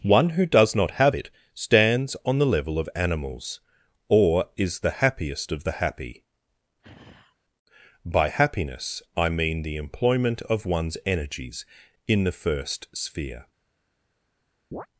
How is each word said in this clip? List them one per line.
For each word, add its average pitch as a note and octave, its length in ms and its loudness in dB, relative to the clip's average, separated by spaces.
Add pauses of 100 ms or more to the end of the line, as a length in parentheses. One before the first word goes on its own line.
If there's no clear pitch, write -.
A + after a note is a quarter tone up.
One A2+ 300 6
who F3+ 140 0
does A2 300 6
not F#2+ 160 2
have C3+ 240 4
it - 160 -8 (260)
stands A#2+ 600 2 (100)
on C3+ 140 0
the C#3+ 80 4
level D#2 320 0
of D#2+ 160 -4
animals, D2+ 680 -4 (460)
or F#2 500 4
is F#2 220 -2
the E2 120 -2
happiest E2 600 -4
of D#2 140 -6
the D#2+ 80 -2
happy. C2+ 500 -6 (1800)
By D#2+ 240 2
happiness D2+ 760 -2 (140)
I E2+ 120 2
mean E2 340 -2
the D#2 140 -6
employment A#2+ 680 -2
of A2 240 -4
one's E2 400 -2
energies C#2+ 600 -6 (400)
in G#2 180 2
the F2+ 80 0
first - 600 -6
sphere. B1+ 520 -10 (1500)